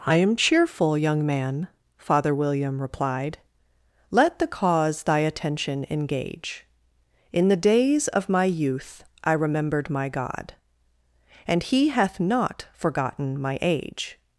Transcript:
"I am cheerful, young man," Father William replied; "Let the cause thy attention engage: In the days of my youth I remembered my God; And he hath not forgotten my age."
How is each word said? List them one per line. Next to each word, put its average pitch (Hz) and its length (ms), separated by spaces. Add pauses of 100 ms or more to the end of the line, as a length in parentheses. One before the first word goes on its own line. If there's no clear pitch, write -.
"I 147 100
am 196 220
cheerful, 233 600
young 151 280
man," 139 420 (300)
Father 147 360
William 139 480
replied; 135 580 (720)
"Let 277 300
the 330 80
cause 160 560
thy 151 160
attention 151 720
engage: 147 760 (680)
In 175 160
the 196 80
days 240 520
of - 220
my 185 160
youth 147 580 (200)
I 160 100
remembered 151 560
my 139 180
God; - 460 (920)
And 170 180
he 269 260
hath 240 300
not 208 540
forgotten 139 680
my 135 220
age." - 580 (180)